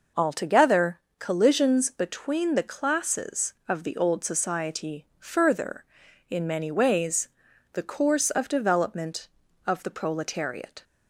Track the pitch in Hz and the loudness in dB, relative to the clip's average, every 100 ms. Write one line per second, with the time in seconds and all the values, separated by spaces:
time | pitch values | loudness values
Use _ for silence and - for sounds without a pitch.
0 | _ - 160 - 165 214 294 185 175 175 | _ -2 -2 -2 2 6 6 6 2 -2
1 | _ _ - 180 233 285 277 262 254 - | _ _ -4 4 4 6 4 4 0 -4
2 | 180 - - 311 349 254 170 - 277 311 | -6 -6 -4 -2 0 0 -2 -4 -2 -2
3 | - - - - - _ - 170 165 - | -2 -6 -6 -6 -6 _ -6 -6 -4 0
4 | 175 165 - 165 - 170 160 160 156 147 | 0 0 -2 -4 -2 -4 -4 -6 -10 -10
5 | _ _ - 339 330 208 - - _ _ | _ _ -6 2 4 2 -4 -10 _ _
6 | - _ _ 175 165 160 156 156 254 180 | -20 _ _ -4 -2 -4 -2 2 2 2
7 | 165 165 - _ _ _ _ - - - | 0 -4 -6 _ _ _ _ -8 -8 0
8 | 294 294 - - 247 285 208 175 170 170 | 2 2 0 -2 -2 0 2 2 2 -4
9 | 160 - - _ _ _ - 190 - - | -8 -8 -14 _ _ _ -4 -4 -4 -4
10 | 160 160 156 - 143 120 - - _ _ | -4 -4 -4 -4 -6 -8 -14 -18 _ _